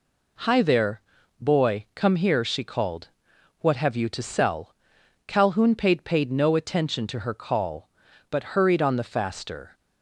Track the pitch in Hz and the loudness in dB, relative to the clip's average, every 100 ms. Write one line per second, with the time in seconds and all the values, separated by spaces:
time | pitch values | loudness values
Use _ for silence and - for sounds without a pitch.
0 | _ _ _ _ - 254 170 120 107 110 | _ _ _ _ 0 2 4 4 2 -4
1 | _ _ _ _ 120 147 123 104 - - | _ _ _ _ 2 4 2 0 -8 -2
2 | 202 180 196 139 113 - 123 - 101 85 | 0 2 2 0 0 -6 -6 -4 -4 -6
3 | - _ _ _ _ _ 165 127 147 120 | -14 _ _ _ _ _ -2 0 -2 0
4 | 113 - 120 - 120 80 82 _ _ _ | -4 -4 -6 0 0 0 -12 _ _ _
5 | _ _ - 208 196 175 226 220 202 180 | _ _ -4 2 2 4 2 2 2 0
6 | - 165 131 131 151 160 - 185 160 - | 0 -2 0 2 2 2 -2 -4 -2 -4
7 | 110 120 117 104 - 117 90 78 _ _ | -6 -6 -6 -8 -4 -2 -2 -8 _ _
8 | _ - _ 147 - 196 190 170 143 127 | _ -20 _ -6 -2 0 2 4 2 0
9 | 117 120 98 - - 73 67 _ _ _ | -4 -4 -4 -8 -12 -14 -14 _ _ _